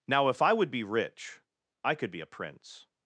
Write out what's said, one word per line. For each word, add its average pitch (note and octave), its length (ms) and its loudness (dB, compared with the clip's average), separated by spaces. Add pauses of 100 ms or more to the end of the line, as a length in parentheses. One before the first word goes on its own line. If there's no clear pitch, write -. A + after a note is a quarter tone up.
Now C#3 220 4
if B2 120 0
I F3 120 6
would G3+ 180 2
be B2 120 -4
rich, G2+ 580 -4 (420)
I D3+ 120 0
could A#2+ 160 -6
be E2+ 100 -10
a D2+ 40 -10
prince. - 600 -14 (200)